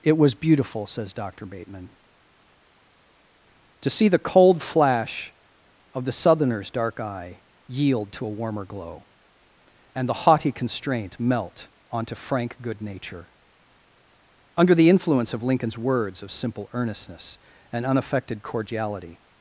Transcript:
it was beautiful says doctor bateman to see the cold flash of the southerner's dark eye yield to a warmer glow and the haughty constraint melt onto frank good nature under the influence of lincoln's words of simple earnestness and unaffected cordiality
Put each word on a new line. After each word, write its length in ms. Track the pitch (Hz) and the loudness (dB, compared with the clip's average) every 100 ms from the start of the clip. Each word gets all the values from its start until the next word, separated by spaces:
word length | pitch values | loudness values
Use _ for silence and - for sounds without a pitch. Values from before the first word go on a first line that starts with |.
it 140 | 156 160 | 4 6
was 160 | 147 | 6
beautiful 540 | - 160 151 - 113 101 | 4 4 4 4 -6 -8
says 260 | - 101 | -8 -10
doctor 320 | - 98 - | -8 -10 -12
bateman 440 | 101 95 87 98 90 _ _ _ _ _ _ _ _ _ _ _ _ _ _ _ _ _ _ _ | -16 -14 -16 -16 -16 _ _ _ _ _ _ _ _ _ _ _ _ _ _ _ _ _ _ _
to 80 | 139 | -6
see 180 | - 220 | 2 4
the 120 | 180 | 4
cold 440 | - 185 185 175 | 4 8 8 6
flash 680 | - 165 143 120 113 - - _ _ _ _ _ _ | 0 2 4 2 -2 -10 -14 _ _ _ _ _ _
of 120 | 131 | -6
the 80 | 127 | -6
southerner's 580 | - 175 160 135 110 95 | 0 2 4 2 0 -4
dark 300 | 127 113 - | -4 -4 -4
eye 400 | 107 95 90 90 _ _ - | -10 -8 -12 -16 _ _ -10
yield 460 | 127 143 123 101 | -2 2 2 -2
to 120 | - | -8
a 60 | 113 | -8
warmer 360 | 104 113 104 | -6 -6 -6
glow 400 | 95 101 82 80 _ _ _ _ _ _ _ _ _ | -8 -12 -12 -14 _ _ _ _ _ _ _ _ _
and 120 | 131 123 | -6 -4
the 180 | 120 | 2
haughty 260 | - 151 139 | 6 6 4
constraint 640 | - 120 - - 123 95 - | -2 -4 -4 -4 -4 -6 -2
melt 500 | 120 123 87 - - _ _ | 0 0 -2 -14 -20 _ _
onto 220 | 117 110 | -6 -6
frank 440 | 113 - 135 120 - | -10 -4 -4 -4 -8
good 220 | 117 104 | -10 -8
nature 460 | 107 95 - 87 82 _ _ _ _ _ _ _ _ _ _ _ _ - | -10 -10 -14 -16 -18 _ _ _ _ _ _ _ _ _ _ _ _ 2
under 180 | 180 | 6
the 140 | 170 165 | 8 8
influence 440 | 185 - 135 117 | 6 4 0 0
of 100 | 117 | -4
lincoln's 340 | 123 131 117 113 | -2 -2 -4 -4
words 440 | 120 127 104 92 | -2 -2 -4 -8
of 100 | 98 | -12
simple 380 | - 120 107 101 | -6 -6 -6 -10
earnestness 640 | 120 117 101 - 85 - - _ _ _ | -6 -6 -6 -14 -16 -16 -18 _ _ _
and 120 | 120 | -6
unaffected 560 | 127 135 - 131 - 107 | 0 0 0 -4 -4 -10
cordiality 760 | - 117 107 110 107 101 90 80 _ _ | -6 -8 -6 -6 -6 -8 -12 -20 _ _